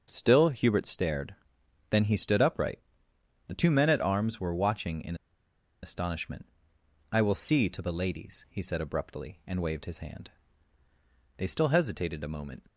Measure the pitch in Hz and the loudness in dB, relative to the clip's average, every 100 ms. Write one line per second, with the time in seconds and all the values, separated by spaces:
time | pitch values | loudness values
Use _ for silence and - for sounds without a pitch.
0 | - - - 131 160 131 120 104 - - | -8 0 6 6 6 4 2 2 0 0
1 | 85 73 73 - _ _ _ _ _ 107 | 0 -2 -6 -12 _ _ _ _ _ 2
2 | 104 107 - 104 143 - 73 - _ _ | 2 0 2 4 4 2 -4 -4 _ _
3 | _ _ _ _ - - 170 139 151 156 | _ _ _ _ -12 0 4 4 4 4
4 | 87 98 110 110 87 85 98 107 90 80 | 2 0 0 -2 -4 0 0 0 -6 -6
5 | - 85 _ _ _ _ _ _ - - | -8 -10 _ _ _ _ _ _ -14 -6
6 | 87 82 - 65 - _ _ _ _ _ | -4 -4 -6 -10 -14 _ _ _ _ _
7 | _ 113 104 98 - 151 98 - 92 85 | _ 2 2 2 2 2 2 -2 -6 -2
8 | 92 80 - - - - - 82 78 78 | -2 -4 -10 -16 -10 -8 -4 -4 -2 -4
9 | - 73 67 - - 90 85 78 - 82 | -4 -10 -12 -14 -6 -4 -2 -4 -6 -10
10 | 76 - - _ _ _ _ _ _ _ | -12 -12 -18 _ _ _ _ _ _ _
11 | _ _ _ - 95 - 156 160 139 87 | _ _ _ -6 -2 0 4 2 2 -4
12 | 87 78 76 76 71 67 _ | -4 -4 -6 -6 -8 -12 _